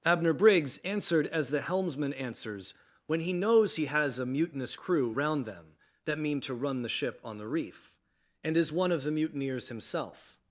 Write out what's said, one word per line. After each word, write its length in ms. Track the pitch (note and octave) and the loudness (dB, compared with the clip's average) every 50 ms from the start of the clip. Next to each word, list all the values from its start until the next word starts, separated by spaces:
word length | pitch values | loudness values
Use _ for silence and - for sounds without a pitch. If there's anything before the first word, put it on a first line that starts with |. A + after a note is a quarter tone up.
| - | 4
Abner 300 | E3 F3 E3 E3 E3 D#3 | 4 2 4 4 2 4
Briggs 460 | C3+ F#3+ A3 G3+ F3 D3+ C3 - - | 8 8 8 8 8 2 0 -6 -6
answered 480 | - F#3 G3+ G#3 - - E3+ D#3 D3 | -4 -4 -4 -2 0 2 2 2 2
as 220 | - - D#3+ C#3+ B2 | 2 0 -2 -2 0
the 120 | C#3+ C#3 | -2 -2
helmsman 520 | B2 - F3+ F#3+ F#3+ F3 C3+ C#3 D3 C#3 C#3 | 0 0 0 0 0 -2 -2 -2 -2 -2 -2
answers, 600 | C3 C3+ B2 G#2+ - - A2+ G#2 G2 F2+ - - _ _ _ _ _ _ | -4 -6 -6 -6 -8 -8 -8 -8 -8 -8 -10 -12 _ _ _ _ _ _
when 140 | - D#3 E3 | -4 -4 -2
he 140 | D#3+ F3+ F3+ | -2 -2 -2
knows 420 | F3 F#3+ A3 A#3 A3+ G#3+ F3+ - | 0 2 6 6 6 6 4 2
he 100 | E3 D3+ | -2 -2
has 320 | C3 C#3+ D3+ D3+ C#3 A2+ | 0 2 2 2 2 0
a 80 | B2 B2+ | -2 -2
mutinous 500 | B2+ C3 D3 E3 F3 C#3+ C#3 B2+ A#2 - | -2 0 0 0 0 -2 -6 -6 -6 -6
crew 380 | - - - F3+ D#3 B2+ A#2 | -8 -2 0 2 2 2 0
round 380 | A2 B2+ D3 D3+ D#3 D3 B2 | 0 0 0 0 0 -2 -4
them 280 | A2 F#2+ F2 E2 D#2 D#2 _ _ _ _ _ _ | -6 -10 -14 -18 -20 _ _ _ _ _ _ _
that 140 | D#3+ D3+ D#3 | -6 -4 -2
mean 200 | D3+ D3+ D3 C#3 | -2 -2 -2 -2
to 120 | - - | -2 -4
run 300 | B2+ A#2 C3 C#3+ C3+ B2+ | -4 -4 -2 -2 -2 -4
the 60 | A#2+ A2+ | -4 -4
ship 300 | - - D3 B2 - - - | -4 -2 -2 -4 -6 -8 -12
on 140 | A2+ G#2+ G#2 | -12 -10 -8
the 80 | G#2+ | -6
reef, 500 | A2 C#3 E3 C3 F#2 - - - - _ _ _ _ _ _ _ _ _ _ | -4 -4 -4 -4 -4 -10 -18 -20 -20 _ _ _ _ _ _ _ _ _ _
and 140 | - D#3+ D#3+ | -4 0 2
is 140 | E3 E3 C#3+ | 2 2 2
one 200 | D3 F3 F#3 F3+ | 0 0 2 2
of 140 | F3 D3 C3+ | 0 0 0
the 60 | D3+ | -2
mutineers 580 | D#3 D#3 D#3 D#3 D3 C#3+ C#3 C3+ C3 B2 - - | -2 -2 -2 -2 -2 -4 -4 -2 -4 -4 -6 -6
himself. 680 | B2 A2 - - - E3 B2+ F2+ - - - - - _ _ _ | -8 -6 -4 -4 -4 -4 -4 -6 -10 -18 -20 -20 -20 _ _ _